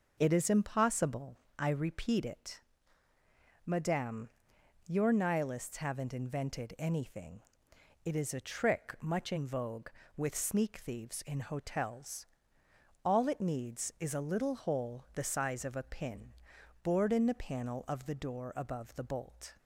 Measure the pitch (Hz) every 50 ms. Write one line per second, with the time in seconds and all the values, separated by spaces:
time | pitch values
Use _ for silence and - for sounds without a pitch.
0 | _ _ _ _ 147 160 165 175 165 - 208 208 208 - - 220 220 233 - -
1 | 170 143 123 117 139 131 120 _ _ _ _ - 143 147 147 139 156 165 - -
2 | - - 233 202 - 120 - _ _ - - - _ _ _ _ _ _ _ _
3 | _ _ _ _ _ _ _ _ _ _ _ _ _ 170 175 175 156 180 165 143
4 | 127 117 113 110 113 - _ _ _ _ _ _ _ _ _ _ _ - 165 196
5 | 208 226 233 214 185 175 170 160 147 131 123 120 - - - - 151 143 131 131
6 | 131 123 131 123 127 127 135 139 135 139 - - 120 117 - - 156 160 165 156
7 | 127 - - 104 87 80 87 107 - _ _ _ _ _ - - - - _ _
8 | _ 170 151 156 147 - - 131 - - - - - 233 156 - - - - -
9 | - 160 165 185 - - 185 160 143 127 131 127 123 113 113 113 113 - - -
10 | - - _ - 151 147 - - - - - 202 220 208 - - - - 120 117
11 | 113 120 - - - - 143 143 123 - 156 143 - - - 160 127 107 120 127
12 | 143 - - - - _ _ _ _ _ _ _ _ _ _ _ _ _ _ _
13 | _ 180 196 220 247 285 285 - 190 180 156 131 123 120 117 - - - - _
14 | 165 147 147 143 143 147 175 220 262 277 269 - - 175 151 131 120 120 120 123
15 | - - - 147 139 - - 147 135 135 127 123 - 131 123 131 127 - - -
16 | 156 127 107 - 120 123 - - - - - - - - - - _ 170 175 185
17 | 202 208 233 233 226 240 240 - - - 139 127 123 123 120 131 - - 147 131
18 | 131 - 147 135 151 135 123 123 127 127 - 123 123 - - 120 113 - - -
19 | 127 - 139 127 - - - - - - - _ _